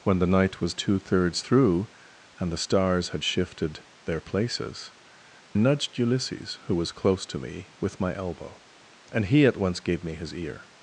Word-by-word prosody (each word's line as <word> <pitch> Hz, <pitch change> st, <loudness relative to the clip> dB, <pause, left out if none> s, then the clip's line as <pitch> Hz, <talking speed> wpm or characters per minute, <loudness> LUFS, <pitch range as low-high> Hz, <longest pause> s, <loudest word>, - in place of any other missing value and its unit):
When 100 Hz, -3 st, +3 dB
the 90 Hz, 0 st, +2 dB
night 95 Hz, +1 st, +3 dB
was 85 Hz, 0 st, -1 dB
two 100 Hz, +1 st, +1 dB
thirds 90 Hz, -3 st, +1 dB
through 115 Hz, -6 st, +4 dB, 0.5 s
and 90 Hz, -2 st, -3 dB
the 85 Hz, -, -1 dB
stars 90 Hz, -2 st, +2 dB
had 75 Hz, -, -5 dB
shifted 75 Hz, -1 st, -1 dB, 0.2 s
their -, -, -3 dB
places, 110 Hz, +5 st, -4 dB, 0.6 s
nudged 135 Hz, +8 st, +3 dB
Ulysses 125 Hz, +2 st, -1 dB
who -, -, 0 dB
was 85 Hz, -1 st, -2 dB
close 95 Hz, -1 st, +1 dB
to -, -, -7 dB
me -, -, -11 dB
with -, -, -4 dB
my 90 Hz, -1 st, -1 dB
elbow, 90 Hz, -5 st, -9 dB, 0.5 s
and 110 Hz, -3 st, 0 dB
he 145 Hz, +3 st, +7 dB
at 120 Hz, -, +5 dB
once 90 Hz, -3 st, -1 dB
gave 90 Hz, 0 st, -2 dB
me 80 Hz, -1 st, -6 dB
his 80 Hz, -2 st, -9 dB
ear. 85 Hz, -4 st, -9 dB
95 Hz, 175 wpm, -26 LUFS, 85-105 Hz, 0.6 s, he